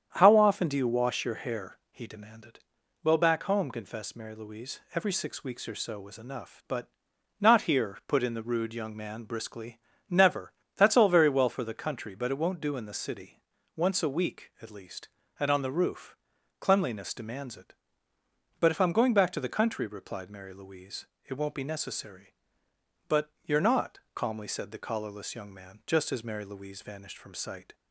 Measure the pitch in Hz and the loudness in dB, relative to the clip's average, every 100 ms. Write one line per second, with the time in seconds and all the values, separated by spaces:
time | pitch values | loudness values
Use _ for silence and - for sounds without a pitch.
0 | _ - 196 220 208 - 165 139 123 120 | _ 8 8 10 6 4 -2 0 0 2
1 | 123 - 127 107 127 113 92 - _ - | 0 0 -4 -6 -6 -6 -8 -16 _ -14
2 | 113 104 104 113 113 - _ _ _ _ | -12 -12 -14 -16 -18 -20 _ _ _ _
3 | 156 160 165 160 - 202 147 117 101 113 | 2 4 2 0 0 0 0 -6 -8 -8
4 | 107 120 110 110 107 107 131 - _ - | -8 -10 -12 -10 -10 -10 -10 -12 _ -4
5 | 208 180 131 - 135 123 - 104 - 104 | -2 -4 -6 -8 -8 -8 -10 -8 -8 -8
6 | 98 104 120 135 87 - _ 123 - _ | -10 -14 -10 -10 -12 -20 _ -6 -6 _
7 | _ _ _ _ 208 233 - 139 107 98 | _ _ _ _ 6 6 4 2 2 -6
8 | - 139 120 113 113 117 113 113 110 107 | 0 2 2 -2 -2 -2 -2 -4 -8 -8
9 | 107 110 107 113 - 113 113 - _ _ | -8 -8 -6 -6 -6 -10 -10 -14 _ _
10 | _ 180 190 104 90 _ _ - 214 247 | _ 4 4 4 -12 _ _ 4 6 8
11 | 202 170 151 135 127 - 110 110 156 135 | 8 8 6 6 2 0 -6 -4 -6 -6
12 | 110 101 123 139 170 175 147 139 107 101 | -10 -6 -4 0 -2 -2 -4 -4 -6 -8
13 | - 113 92 _ _ _ _ - 180 185 | -8 -8 -12 _ _ _ _ -2 0 0
14 | 151 143 175 - - _ 107 104 92 - | -2 0 -2 -4 -20 _ -16 -16 -16 -18
15 | - _ _ _ 143 143 135 151 165 90 | -20 _ _ _ 0 0 0 0 -2 -2
16 | - _ _ _ _ _ - 196 151 107 | -16 _ _ _ _ _ 4 4 4 -4
17 | 95 - 110 131 135 - - _ _ _ | -8 -10 -8 -8 -10 -12 -20 _ _ _
18 | _ _ _ _ _ _ 165 160 180 175 | _ _ _ _ _ _ 2 4 4 6
19 | 254 202 185 - 127 - 226 - 110 101 | 6 6 2 0 -2 0 0 0 -4 -6
20 | - 98 92 104 95 95 98 95 92 - | -8 -8 -8 -12 -12 -12 -14 -14 -14 -14
21 | - _ _ 131 151 139 135 156 - - | -16 _ _ -4 -4 -4 -6 -6 -6 -8
22 | 110 95 104 _ _ _ _ _ _ _ | -12 -18 -20 _ _ _ _ _ _ _
23 | _ 151 151 _ - 147 196 262 - - | _ 2 2 _ 0 4 4 4 0 -10
24 | _ - 117 107 104 - 101 110 - 113 | _ -4 -4 -4 -6 -8 -8 -10 -4 -4
25 | 107 101 101 117 104 95 92 98 - 160 | -4 -8 -10 -10 -12 -14 -18 -18 0 0
26 | - 127 113 107 101 101 98 98 - 101 | 0 -6 -4 -8 -8 -10 -12 -12 -12 -12
27 | 98 - 101 92 - 95 92 - _ | -14 -16 -14 -10 -10 -10 -14 -20 _